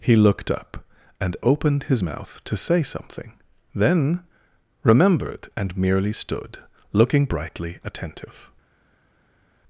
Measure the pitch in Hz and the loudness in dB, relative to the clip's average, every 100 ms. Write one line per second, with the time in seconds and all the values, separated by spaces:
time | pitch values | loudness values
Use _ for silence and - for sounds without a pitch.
0 | - 113 104 - - - - - - - | 4 6 6 4 -4 -6 -6 -16 -16 -20
1 | _ _ 95 87 120 147 151 143 - 123 | _ _ -4 0 0 2 2 0 0 -2
2 | 85 71 101 - - 101 - 175 143 - | -2 -6 -12 -16 -8 -6 0 0 0 -6
3 | - - - _ _ _ _ - 110 180 | -12 -16 -16 _ _ _ _ 0 2 2
4 | 143 175 - _ _ _ _ _ 123 113 | 0 -2 -8 _ _ _ _ _ 4 6
5 | 190 160 80 - - - 95 90 95 95 | 6 2 -2 -10 -10 -6 -6 0 2 2
6 | 101 104 - 69 - - - _ _ 101 | 0 -4 -6 -8 -8 -18 -20 _ _ 2
7 | 117 143 139 78 80 - 85 85 - - | 2 2 0 -4 -6 -10 -10 -8 -12 -10
8 | 82 - - - - _ _ _ _ _ | -12 -12 -18 -18 -20 _ _ _ _ _
9 | _ _ _ _ _ _ | _ _ _ _ _ _